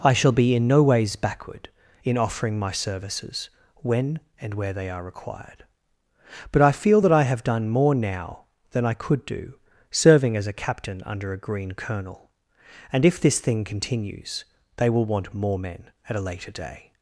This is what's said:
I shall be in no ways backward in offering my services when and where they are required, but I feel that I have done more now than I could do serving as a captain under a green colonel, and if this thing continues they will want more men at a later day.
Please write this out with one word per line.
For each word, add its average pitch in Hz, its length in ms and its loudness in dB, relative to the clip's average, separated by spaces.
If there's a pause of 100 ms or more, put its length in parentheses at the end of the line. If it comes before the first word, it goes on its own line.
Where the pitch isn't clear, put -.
I 135 100 4
shall 135 180 4
be 123 240 2
in 117 120 2
no 139 140 6
ways 117 340 2
backward - 540 -10 (340)
in 123 140 -2
offering 110 400 -2
my 98 140 -4
services - 800 -8 (260)
when 131 460 -2 (180)
and 104 140 -8
where 101 180 -4
they 95 180 -8
are 90 140 -8
required, - 640 -14 (880)
but 143 80 6
I 143 100 8
feel 208 300 4
that 190 120 6
I 151 120 6
have 123 180 0
done 113 280 -2
more 139 260 4
now 95 480 -4 (280)
than 120 140 0
I 113 80 0
could - 320 -2
do - 300 -10 (340)
serving 135 460 6
as 104 100 -2
a 104 60 -6
captain 98 520 -8
under 98 280 -8
a 95 80 -8
green 98 320 -6
colonel, 95 580 -10 (600)
and 131 120 2
if 175 160 4
this 147 200 2
thing 110 240 -2
continues - 800 -8 (320)
they 120 140 0
will 117 160 2
want 104 280 -4
more 101 240 -2
men 90 320 -10 (180)
at 113 80 -6
a 101 40 -4
later 92 320 -10
day. - 400 -14 (100)